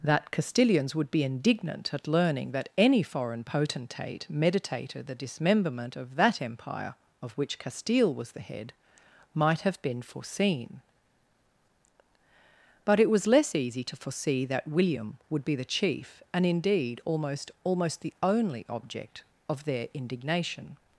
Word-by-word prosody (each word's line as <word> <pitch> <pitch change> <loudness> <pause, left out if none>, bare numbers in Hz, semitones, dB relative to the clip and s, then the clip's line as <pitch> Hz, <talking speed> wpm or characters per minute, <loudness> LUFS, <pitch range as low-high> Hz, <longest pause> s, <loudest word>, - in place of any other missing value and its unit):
That 150 -1 +2
Castilians 160 - +3
would 155 -3 -1
be 155 -2 +3
indignant 155 - 0
at 145 - -6
learning 160 -4 +2
that 135 0 -4
any 235 +1 +7
foreign 120 -5 -5
potentate 145 -2 -4
meditated 165 -4 -1
the 130 - -8
dismemberment 135 - 0
of 130 +1 -11
that 230 -2 +5
empire 115 -1 -7 0.3
of 125 -2 -10
which 145 -1 -3
Castile 220 - +2
was 120 - -9
the - - -13
head - - -11 0.6
might 155 +1 +3
have 195 -1 -1
been 125 -4 -3
foreseen. 165 - -2 2.1
But 205 +1 +6
it 225 - +8
was 210 -1 +3
less 285 +2 +6
easy 125 -4 -2
to - - -8
foresee 135 0 -2
that 130 +2 -3
William 150 - 0
would 150 -3 -2
be 150 - 0
the 130 -1 -6
chief - - -2
and 180 0 +3
indeed 170 -8 +1
almost 150 -4 -3
almost 180 -4 0
the 160 - -8
only 195 - +1
object 120 -2 -9 0.3
of 150 0 -4
their 125 -5 -3
indignation. 150 +5 -4
150 Hz, 145 wpm, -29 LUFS, 130-180 Hz, 2.1 s, it